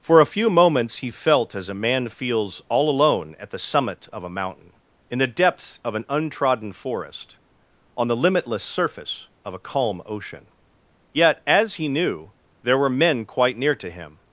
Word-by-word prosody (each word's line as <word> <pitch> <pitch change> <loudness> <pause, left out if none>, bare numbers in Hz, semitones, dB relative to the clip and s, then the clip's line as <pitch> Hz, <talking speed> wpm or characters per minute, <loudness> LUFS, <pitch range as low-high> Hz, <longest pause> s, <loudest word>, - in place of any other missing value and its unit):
For 165 0 +7
a 155 - +9
few 220 +8 +1
moments 170 - +4
he 125 - -6
felt 150 -1 +2
as 95 -2 -7
a 100 - -7
man 120 +4 0
feels 110 -5 -3
all 150 - +3
alone 140 - +2
at - - -15
the - - -8
summit - - -1
of - - -11
a 90 - -10
mountain, 95 0 -8 0.4
in 120 - -3
the 135 - +4
depths 180 +9 0
of 120 - -3
an 110 +1 -5
untrodden 140 -7 -1
forest, - - -9 0.6
on 120 -1 -1
the 120 - +1
limitless 180 +9 +1
surface - - -4 0.2
of - - -9
a - - -11
calm - - -3
ocean. 105 -1 -10 0.7
Yet, - - +5
as 215 -1 +4
he 155 -5 -3
knew, 135 - -2 0.3
there 125 +3 +4
were 140 0 +2
men 135 -3 +2
quite 125 +3 +1
near 145 +4 +2
to 100 - -11
him. 85 -3 -16
125 Hz, 185 wpm, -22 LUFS, 110-150 Hz, 0.7 s, a